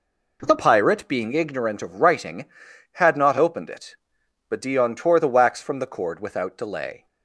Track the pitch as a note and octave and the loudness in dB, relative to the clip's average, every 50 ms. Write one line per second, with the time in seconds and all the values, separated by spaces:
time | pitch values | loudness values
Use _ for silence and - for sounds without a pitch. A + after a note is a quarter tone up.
0 | _ _ _ _ _ _ _ _ - - D#4 - - D3+ A#2 G#2+ G2+ D#3 G#3 G#3 | _ _ _ _ _ _ _ _ 0 0 0 2 4 4 6 6 6 2 0 0
1 | - _ C#3+ B2 A2 A2 C3 D#3+ E3 D3+ C3+ C3 A#2 A2 G#2 G2+ - F2 F2 G2+ | -4 _ -4 -4 -4 -2 -2 -2 -4 -2 -4 -4 -4 -4 -4 -6 -10 -12 -2 2
2 | C#3+ F3 D#3+ - - E2+ D#2+ G2 - _ _ - - - - - _ _ _ - | 2 2 2 2 -6 -12 -12 -14 -16 _ _ -20 -20 -20 -20 -20 _ _ _ 2
3 | F#3 E3 C#3+ C#3+ C#3 C#3+ C3 B2+ D#3 E3 - G2+ E2 - - - - - - _ | 2 2 4 4 2 2 4 2 0 0 0 -8 -12 -12 -14 -16 -18 -20 -20 _
4 | _ _ _ _ _ _ _ _ _ _ A2+ G#2 - C3 C3+ C3 B2 A#2 A2+ - | _ _ _ _ _ _ _ _ _ _ -10 -8 -6 -4 0 0 0 0 -2 -4
5 | - E3+ E3+ E3 D#3+ C#3 A#2+ B2 B2 B2 - - - - C#3+ C3+ B2+ - - - | 0 2 2 2 2 2 4 4 4 4 2 -4 -10 -10 -8 -8 -8 -10 -8 -8
6 | F#2 E2 E2+ F2 G#2 G2+ - G2+ F#2 - _ - A#2+ G#2+ F#2 D#2+ C#2 C2+ - - | -6 -6 -6 -8 -12 -8 -6 -6 -6 -6 _ -10 -10 -8 -8 -8 -8 -10 -12 -16
7 | _ _ _ _ | _ _ _ _